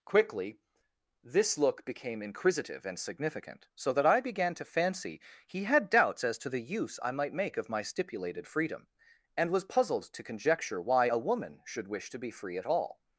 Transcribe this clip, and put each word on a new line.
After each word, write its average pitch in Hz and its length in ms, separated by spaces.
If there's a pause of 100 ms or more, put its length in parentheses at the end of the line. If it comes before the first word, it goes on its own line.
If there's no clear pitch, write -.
Quickly 127 520 (640)
this 160 320
look 139 300
became 117 380
inquisitive 104 600
and 95 140
significant, - 760
so - 180
that 139 140
I 214 140
began 185 340
to 147 100
fancy 175 560 (240)
he 185 180
had 226 260
doubts 151 340
as 117 140
to - 120
the 123 120
use 135 400
I 123 100
might 139 220
make 180 240
of 107 100
my 110 140
stipulated 87 680
freedom, 151 400 (500)
and 170 140
was 180 140
puzzled 180 480
to - 100
conjecture 113 580
why 123 280
a 120 120
woman 127 480
should 104 220
wish 98 220
to 127 100
be 120 120
free 90 260
at 92 100
all. 147 320 (200)